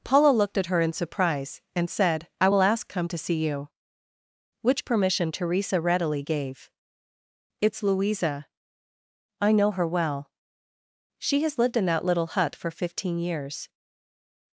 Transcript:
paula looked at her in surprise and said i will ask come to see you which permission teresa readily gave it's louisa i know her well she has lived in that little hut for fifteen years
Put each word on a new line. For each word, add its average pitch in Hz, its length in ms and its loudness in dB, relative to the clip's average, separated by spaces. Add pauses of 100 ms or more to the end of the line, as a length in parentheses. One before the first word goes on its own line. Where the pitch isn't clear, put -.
paula 285 280 6
looked 214 260 2
at 185 100 0
her 175 140 2
in 165 120 0
surprise 156 680 -4 (140)
and 175 140 0
said 165 380 0 (120)
i 190 100 4
will 196 140 4
ask 208 260 2
come 170 220 -4
to 165 80 -6
see 160 280 -2
you 143 240 -4 (920)
which 247 240 0
permission 190 460 0
teresa 180 500 -2
readily 165 420 0
gave 139 480 -6 (880)
it's - 220 0
louisa 190 640 0 (920)
i 208 120 4
know 208 200 4
her 180 140 -2
well 160 440 -2 (880)
she 285 240 0
has 311 160 -2
lived 240 180 2
in 196 100 2
that 165 180 0
little 170 240 0
hut 165 260 -2
for - 160 -6
fifteen 170 480 -4
years 160 500 -6 (920)